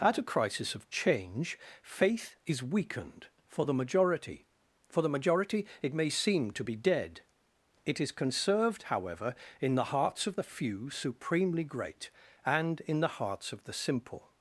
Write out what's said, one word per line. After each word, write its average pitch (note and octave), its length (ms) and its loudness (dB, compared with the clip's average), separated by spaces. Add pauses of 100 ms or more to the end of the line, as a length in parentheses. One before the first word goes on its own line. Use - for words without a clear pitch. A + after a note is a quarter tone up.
At A#3 140 6
a C4+ 60 0
crisis - 500 0
of - 160 -10
change, A2 680 0 (240)
faith - 520 0 (120)
is B2+ 160 -2
weakened C3+ 640 -4 (180)
for D3 220 0
the C#3+ 60 2
majority; D3 720 2 (420)
for E3 140 2
the D3+ 120 2
majority F3+ 520 2 (160)
it C#3 100 0
may D#3 160 0
seem D3+ 420 2
to - 120 -6
be A2+ 120 -4
dead. A2 460 0 (640)
It D3 160 -2
is C#3 100 0
conserved, G3+ 760 2
however, G2+ 520 -2 (240)
in C3 160 2
the B2 160 2
hearts - 340 0
of G3 120 -2
the E3 80 -2
few A#2 480 -4
supremely E3 720 0
great B2 480 -8 (340)
and D#3+ 360 2
in D#3 200 0
the D#3+ 160 0
hearts G2 360 -4
of A2+ 100 -12
the A2 100 -10
simple. - 680 -4